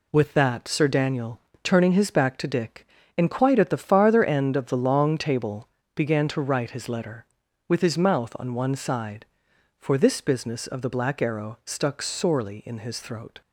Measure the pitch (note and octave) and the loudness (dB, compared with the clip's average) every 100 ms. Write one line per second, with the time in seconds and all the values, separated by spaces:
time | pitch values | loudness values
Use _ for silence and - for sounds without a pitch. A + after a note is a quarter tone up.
0 | _ D3+ C#3+ D3+ C3+ A#2 - - D3 C3+ | _ 2 2 2 2 0 -8 0 2 2
1 | C3 C3 A#2 A2+ _ _ - F#3 F3+ F#3 | 0 -2 -6 -12 _ _ 2 4 6 4
2 | G3+ D#3+ C3 - D3 B2+ A2+ - _ _ | 2 2 0 -2 -4 -4 -4 -12 _ _
3 | _ - E3+ - C4 B3+ F3+ E3 - G3 | _ -2 0 4 4 4 4 0 2 4
4 | G#3+ A3+ - C#3 C#3 C#3 B2 B2+ B2+ C#3 | 6 4 2 0 0 -2 -2 -2 2 2
5 | D3 D#3 D#3 C3 A2 G#2 - _ _ - | 2 0 -2 -2 -2 -8 -14 _ _ -6
6 | D3+ D3+ D3+ - C3+ C3+ A#2 A#2+ - A#2 | 0 0 0 -2 -2 -2 -4 -10 -8 -8
7 | A2 A2+ _ _ _ _ _ E3+ F3+ D#3+ | -8 -14 _ _ _ _ _ 0 0 2
8 | F#3+ D#3 A2+ - B2+ A#2+ C3 C3+ - B2+ | 2 2 -2 -8 -8 -4 -2 -4 -4 -4
9 | G#2+ G#2 - _ _ _ _ _ - C3+ | -6 -12 -18 _ _ _ _ _ -2 2
10 | A#3 - - B2+ - - - C3 B2 B2 | 2 2 -2 -2 -4 -8 -8 -6 -6 -2
11 | B2 C#3+ A#2 G#2+ G#2+ A2 - - D3 - | -4 -2 -4 -4 -10 -14 -14 -4 -4 -4
12 | - - F3+ D3 G2+ G#2 - A2+ A#2+ A2+ | -10 -2 0 0 -2 -10 -12 -10 -8 -10
13 | - A2+ A#2 - _ | -10 -12 -12 -20 _